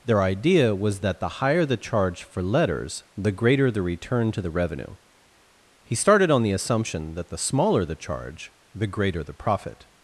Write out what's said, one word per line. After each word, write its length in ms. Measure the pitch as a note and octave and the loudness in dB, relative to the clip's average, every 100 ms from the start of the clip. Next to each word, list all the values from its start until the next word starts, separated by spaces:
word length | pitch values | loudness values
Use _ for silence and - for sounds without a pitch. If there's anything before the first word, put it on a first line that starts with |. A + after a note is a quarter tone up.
Their 180 | - G#2 | 2 2
idea 540 | F#2+ F#2+ C#3+ F#3 A#2+ | 2 2 4 4 4
was 260 | G2 G#2+ G2+ | 2 0 0
that 180 | G2+ F2+ | -2 -2
the 100 | F2 - | -6 -2
higher 260 | C3+ E3 | 0 0
the 120 | D#3 A#2+ | 0 -2
charge 460 | - A2 F#2 F2 | 0 0 0 -2
for 180 | - - | -10 -4
letters 600 | F2+ C3 C#3 C#2 C2+ - _ | 0 2 2 -2 -6 -12 _
the 160 | - G2+ | -4 -2
greater 380 | F#2 A2+ C#3 C3+ | 2 2 4 2
the 120 | G#2+ | 2
return 500 | F2+ E2+ - B2 A2+ | -2 -4 -2 0 0
to 100 | G#2+ | -2
the 100 | F2 | -4
revenue. 440 | E2+ E2+ D2 G#1+ - _ _ _ _ _ _ _ _ | -2 -2 -4 -10 -16 _ _ _ _ _ _ _ _
He 120 | _ | _
started 360 | A#2 - G#3 F#3 | 0 4 4 6
on 120 | C3+ | 4
the 80 | A2 | 4
assumption 640 | F#2+ - A2+ A2 E2 D#2 | 0 0 -2 0 -6 -6
that 160 | E2 E2+ | -10 -10
the 80 | E2 | -6
smaller 480 | - C3+ G3 D3 | -2 0 2 2
the 100 | D#2+ | 0
charge 560 | D#2 - C2+ B1 D#2+ - _ _ | -6 -8 -8 -8 -14 -20 _ _
the 140 | F#2 G#2 | -6 -6
greater 360 | G#2 G2 E2+ | -2 -2 -2
the 100 | D2 | -8
profit. 540 | - - G2 - - - _ | -6 -4 -4 -6 -16 -20 _